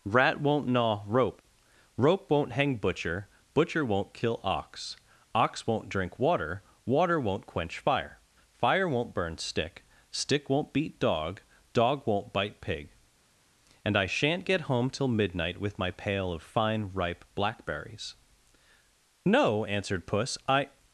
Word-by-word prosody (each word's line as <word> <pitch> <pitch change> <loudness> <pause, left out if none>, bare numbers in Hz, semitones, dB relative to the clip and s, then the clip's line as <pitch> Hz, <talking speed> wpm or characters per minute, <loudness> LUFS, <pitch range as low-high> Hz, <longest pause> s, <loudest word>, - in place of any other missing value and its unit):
"Rat 125 +9 +5
won't 145 -2 +2
gnaw 115 -4 +2
rope, 125 +6 +1 0.5
rope 160 - +3
won't 145 -1 +3
hang 140 -2 +2
butcher, 100 -1 -2 0.2
butcher 160 +1 +3
won't 100 -4 -2
kill 115 -1 -1
ox, - - -4 0.4
ox - - +2
won't 110 -3 -1
drink 95 -3 -3
water, - - +1 0.2
water 170 +7 +4
won't 100 -4 -2
quench 90 -3 -5
fire, - - 0 0.3
fire 190 -1 +3
won't 120 -2 -1
burn 85 -4 -3
stick, - - -4 0.3
stick 140 +1 0
won't 140 +2 0
beat 140 +3 -2
dog, 80 +6 0 0.3
dog 125 +4 +4
won't 100 -3 -1
bite 100 +1 -1
pig, 75 - -6 0.9
and 105 -1 +3
I 100 - +4
shan't 150 - +2
get 190 -3 +3
home 130 -3 +1
till 135 0 -1
midnight 90 -7 0
with 100 0 -5
my 90 -1 -1
pail 95 -2 -2
of 80 -2 -7
fine 110 +5 0
ripe 90 -2 -3
blackberries." - - -5 1.1
"No," 105 +1 +5
answered 100 -3 -3
puss, 105 +5 -1
"I 135 +1 +4
110 Hz, 145 wpm, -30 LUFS, 95-135 Hz, 1.1 s, Rat